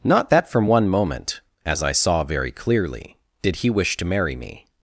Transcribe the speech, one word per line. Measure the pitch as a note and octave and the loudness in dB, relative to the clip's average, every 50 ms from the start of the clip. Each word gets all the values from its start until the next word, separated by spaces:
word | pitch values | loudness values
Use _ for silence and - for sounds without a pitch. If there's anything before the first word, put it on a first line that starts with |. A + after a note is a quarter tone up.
| - | 2
Not | A#2+ F3 A3 - - | 2 2 2 4 4
that | D3+ E3 E3+ - | 2 2 2 2
from | - B2 G#2+ | 0 0 4
one | G#2 A2+ A#2 G#2+ F#2+ | 4 4 4 4 2
moment, | F#2+ G2 G#2 E2 C2+ B1 - - - - _ _ _ _ _ | 2 2 0 0 -4 -6 -8 -12 -12 -12 _ _ _ _ _
as | D#2+ D2+ D2 | -4 -4 -2
I | D2+ C#2+ | -2 -2
saw | C#2+ - - F#2+ E2+ E2 D2+ | 0 0 2 2 2 0 0
very | C#2 D2+ C2+ C2 B1 | -2 -4 -4 -4 -6
clearly, | - - - A2+ A#2+ A2 F#2 D2+ B1 A1 - - _ _ _ _ _ _ | -10 -8 -2 0 0 0 0 -2 -6 -10 -14 -18 _ _ _ _ _ _
did | - G2 E2 | -2 -2 -2
he | - - A#2+ | 0 0 0
wish | A2 G2+ F2+ - - | 2 2 0 0 -2
to | - F2 | -4 -4
marry | F2 F#2 G2+ F2+ D2+ C2 | -2 0 0 -2 -2 -4
me. | B1 A#1+ - - G#2 _ _ _ _ _ | -8 -12 -14 -16 -20 _ _ _ _ _